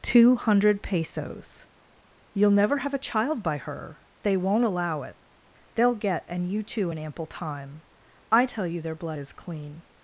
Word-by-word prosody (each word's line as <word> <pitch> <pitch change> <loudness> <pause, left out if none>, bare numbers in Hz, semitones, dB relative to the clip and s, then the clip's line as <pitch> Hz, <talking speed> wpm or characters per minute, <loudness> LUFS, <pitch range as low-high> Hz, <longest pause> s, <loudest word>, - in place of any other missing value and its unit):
"Two 240 +1 +8
hundred 210 -3 +4
pesos!" 170 -5 -5 0.7
"You'll 205 0 +5
never 205 +8 +4
have 285 0 -4
a - - +2
child 245 0 -1
by 155 -3 0
her. 150 +1 -10 0.2
They 200 -2 +3
won't 195 +5 +2
allow 175 -8 -1
it. - - -12 0.6
They'll 240 +1 +4
get 200 -5 -2
and 180 0 -3
you, 210 +4 -2
too, 205 -3 -2
in 165 -1 -4
ample 155 +1 -7
time. 145 -2 -8 0.5
I 235 +3 +7
tell 225 -7 -2
you, 170 0 -4
their 160 0 -5
blood 160 -2 -6
is 140 -1 -8
clean." 155 -1 -11
190 Hz, 175 wpm, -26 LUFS, 160-220 Hz, 0.7 s, Two